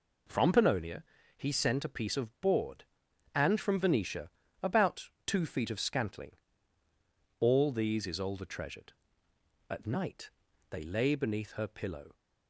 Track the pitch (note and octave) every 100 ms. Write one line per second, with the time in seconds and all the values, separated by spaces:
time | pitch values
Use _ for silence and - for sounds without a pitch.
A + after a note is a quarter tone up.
0 | _ _ _ - C#3 G#3 G3+ F#2+ E2 -
1 | - _ _ _ C#3 - B2+ C3 B2+ -
2 | G#2 C#3 A2+ _ G3 E3 C#2+ C2+ - _
3 | _ _ _ C#3+ D3 G#3 - G3 F3+ B2+
4 | F#2+ E2+ D2+ _ _ _ F#3 A3 G3 -
5 | - _ - G3 D#3+ - A#2 G#2+ - C3+
6 | A2 - C#2+ _ _ _ _ _ _ _
7 | _ _ _ _ A#2+ C3 D3 A2+ A2 A2
8 | G#2 F2 F#2+ F#2+ F#2 - D2 - - _
9 | _ _ _ _ _ _ _ - G#2 C3
10 | D#3+ - - _ _ _ _ F#2+ D#2 G#2
11 | C3+ C#3+ B2 G#2+ G#2+ - G#2+ - G2 D2+
12 | - - _ _